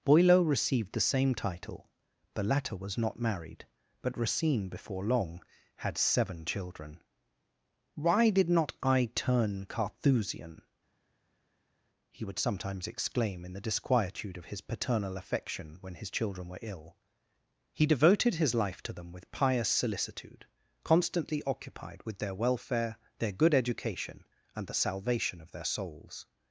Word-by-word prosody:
Boileau 180 +5 +8
received 130 - +1
the - - -1
same 135 -1 +3
title; 100 -5 -6 0.5
the - - -3
latter 120 +1 0
was 95 +1 -6
not 115 0 -1
married, 100 -9 -4 0.4
but - - -3
Racine 120 -1 +1
before 95 +1 -7
long 100 -8 0 0.4
had - - -4
seven 85 -3 +2
children. 85 -3 -6 0.9
"Why 175 +9 +4
did 190 -3 +3
not 165 -5 +3
I 130 -3 +3
turn 115 -5 +1
Carthusian!" 105 - -1 1.5
he - - -9
would 100 -2 -8
sometimes 95 -1 -2
exclaim 110 -5 -2
in 90 0 -10
the 100 +3 -8
disquietude 105 -5 0
of 90 +2 -14
his 100 -1 -6
paternal 110 -5 -2
affection 80 -3 -5
when 95 -2 -10
his 100 -1 -8
children 95 -5 -3
were 90 +1 -10
ill. 90 -8 -10 0.8
He 155 - +3
devoted 170 - +6
his 155 -7 +2
life 105 -6 -1
to - - -6
them 85 0 -12
with 90 0 -15
pious 130 -6 +2
solicitude, - - -1 0.4
constantly 160 -2 +2
occupied 135 -1 -7
with 110 -4 -7
their 100 -2 -3
welfare, 115 +1 -1 0.2
their 110 -3 0
good 155 - +5
education, 125 -3 -1 0.3
and - - -5
the - - +1
salvation 95 -2 -1
of 80 - -19
their - - -9
souls. - - -5
110 Hz, 140 wpm, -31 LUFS, 95-130 Hz, 1.5 s, Boileau